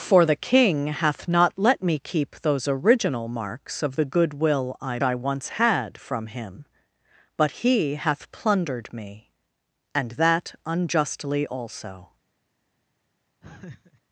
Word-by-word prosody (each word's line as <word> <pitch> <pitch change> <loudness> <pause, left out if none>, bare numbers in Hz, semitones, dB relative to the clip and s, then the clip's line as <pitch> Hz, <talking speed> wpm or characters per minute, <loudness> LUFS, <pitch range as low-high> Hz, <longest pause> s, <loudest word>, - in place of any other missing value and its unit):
For 180 -3 +6
the 155 -2 +3
king 190 - +3
hath 150 +2 -1
not 175 0 +5
let 220 +3 +3
me 170 -4 +1
keep 150 0 -4
those 145 -4 0
original 135 - +2
marks 115 +1 -7
of 145 -4 -2
the 155 - +1
good 160 +2 +1
will 140 -4 0
I 125 -2 -4
I 130 -2 +2
once 135 +2 -4
had 230 -3 +1
from 115 -4 -6
him; 115 +2 -11 0.7
but 155 -1 +3
he 220 - +1
hath 150 -1 -3
plundered 165 - -2
me, 105 -1 -13 0.6
and 135 -5 -1
that 165 +5 +2
unjustly 155 -3 -1
also. 95 -7 -10
145 Hz, 130 wpm, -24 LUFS, 125-170 Hz, 0.7 s, For